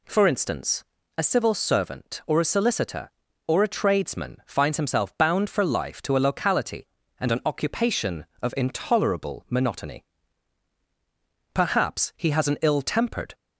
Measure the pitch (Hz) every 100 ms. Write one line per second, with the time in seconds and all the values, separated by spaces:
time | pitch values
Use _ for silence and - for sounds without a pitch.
0 | - - 196 127 - 78 - - _ _
1 | _ - 151 247 220 214 - 113 90 67
2 | - - - 156 160 202 220 - 127 76
3 | - _ _ _ - 170 208 - 202 196
4 | 185 - 67 - _ - 143 147 147 120
5 | 98 _ 160 185 202 - 185 104 71 -
6 | - 135 139 - 202 175 - 80 - _
7 | _ _ 123 117 - - 151 - 233 -
8 | 104 82 - _ 120 135 127 - - 233
9 | 123 87 76 62 _ 123 127 - 78 62
10 | _ _ _ _ _ _ _ _ _ _
11 | _ _ _ _ _ - 175 233 160 -
12 | - _ 165 147 147 147 151 147 135 226
13 | 240 - - - _